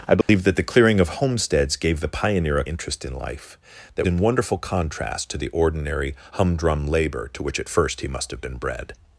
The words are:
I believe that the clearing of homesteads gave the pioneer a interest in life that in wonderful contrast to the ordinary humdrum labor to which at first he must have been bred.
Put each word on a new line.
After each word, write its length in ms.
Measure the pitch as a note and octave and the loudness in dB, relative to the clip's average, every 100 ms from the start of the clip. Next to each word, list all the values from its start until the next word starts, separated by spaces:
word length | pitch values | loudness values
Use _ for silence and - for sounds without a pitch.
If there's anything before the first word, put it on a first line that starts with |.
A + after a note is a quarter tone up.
| - | 4
I 80 | |
believe 280 | F#2+ - G2+ | 2 6 4
that 120 | F#2+ | 4
the 80 | F#2 | 2
clearing 360 | F2 B2+ A2+ G#2 | 4 6 6 6
of 100 | E2+ | 2
homesteads 640 | - C#3 A#2+ - D2+ C#2 | 2 0 0 0 0 0
gave 240 | - E2 D#2 | 0 -2 -2
the 80 | D2+ | -4
pioneer 500 | - G#2 G2 D#2 C#2+ | -2 0 0 0 -2
a 60 | |
interest 400 | C#2 D#2 - - | -2 -8 -8 -8
in 140 | C2+ B1+ | -8 -8
life 400 | B1 C2+ - - - - - - | -8 -10 -16 -20 -20 -20 -10 -2
that 120 | |
in 140 | F#2 F2 | 0 4
wonderful 400 | G#2+ B2 - F#2+ | 4 4 0 -4
contrast 720 | - F#2 D#2+ - A1+ - - | 0 -2 -2 -4 -6 -6 -8
to 80 | - | -6
the 100 | - | -4
ordinary 640 | D#2+ D#2+ D#2+ D2 C#2+ C#2 C2+ - | 2 2 2 -4 -4 -4 -8 -12
humdrum 560 | - F2+ E2 E2+ D2+ D2 | 0 2 2 2 0 0
labor 420 | D#2+ D#2 C2 A#1 | 0 0 -4 -10
to 100 | - | -6
which 160 | C#2+ - | -6 -6
at 100 | - | -2
first 320 | - D2+ - | 0 0 -4
he 60 | C#2+ | -8
must 240 | B1+ - | -6 -8
have 100 | B1 | -8
been 160 | B1+ B1 | -10 -6
bred. 360 | C2+ A#1 - - _ | -6 -6 -12 -18 _